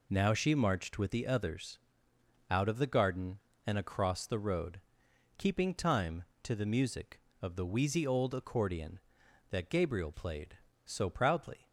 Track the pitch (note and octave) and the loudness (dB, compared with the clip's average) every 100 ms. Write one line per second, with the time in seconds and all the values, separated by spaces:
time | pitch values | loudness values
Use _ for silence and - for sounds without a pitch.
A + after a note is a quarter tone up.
0 | _ G2 G2+ A2 D3+ D3+ G#2+ F#2 - - | _ 2 4 4 2 4 4 2 -4 -4
1 | G2 A#2 A#2+ B2+ G2 D#2+ - - _ _ | -2 -2 0 0 0 -6 -12 -16 _ _
2 | _ _ _ _ _ F#2 G2+ A2+ C#3 B2+ | _ _ _ _ _ 2 2 0 2 4
3 | G2 F2+ F#2 G2+ _ _ - G#2 F#2+ - | 4 2 -6 -8 _ _ -2 -2 -2 0
4 | F#2+ F#2 - A2+ G#2 F2+ E2 F2+ _ _ | 0 0 -4 -4 0 -2 -2 -10 _ _
5 | _ _ _ - G3 F#3+ F#3 F3 E3+ B2+ | _ _ _ -2 0 2 0 0 2 2
6 | E2+ E2 - _ - A2 G#2 A#2 C3 - | 2 -4 -10 _ -4 -2 2 2 2 -2
7 | - - _ _ F#2+ F2+ F2+ A2 D3 E3+ | -12 -18 _ _ -6 -4 -2 0 2 0
8 | C#3 C3 B2+ C3 - B2 G2+ E2+ D#2 F2+ | 2 0 0 -4 -4 0 0 -2 -6 -12
9 | _ _ - - _ F#2+ F2 E3 E3+ A2 | _ _ -20 -20 _ -4 0 0 2 0
10 | D#2 - F2 D2+ D2+ - - _ - - | -2 -6 -6 -6 -10 -16 -20 _ -14 -2
11 | F#2+ - B2+ E3 - - _ | -2 2 2 2 -4 -16 _